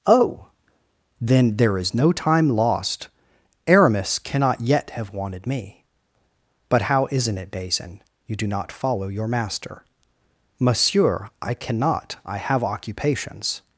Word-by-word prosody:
"Oh! - - +4 0.7
then 120 -2 +4
there 115 -5 +3
is 90 +1 -2
no 140 +9 +4
time 160 -2 +3
lost. 115 -1 0 0.6
Aramis 165 - +6
cannot 135 -3 0
yet 140 +5 +1
have 110 -3 -9
wanted 95 -1 -8
me. 120 -6 -7 0.8
But - - +3
how 135 -1 +2
isn't 120 -7 0
it, 95 +1 -11
Bazin, 90 +1 -4 0.3
you 110 - -6
do 105 +1 -3
not 100 -1 -5
follow 125 -8 -3
your 105 +3 -5
master?" 115 -6 -5 0.7
"Monsieur, 125 -4 +3
I - - -3
cannot; - - -2
I - - -7
have - - -1
occupations." 130 +3 -3
115 Hz, 130 wpm, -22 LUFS, 100-130 Hz, 0.8 s, Aramis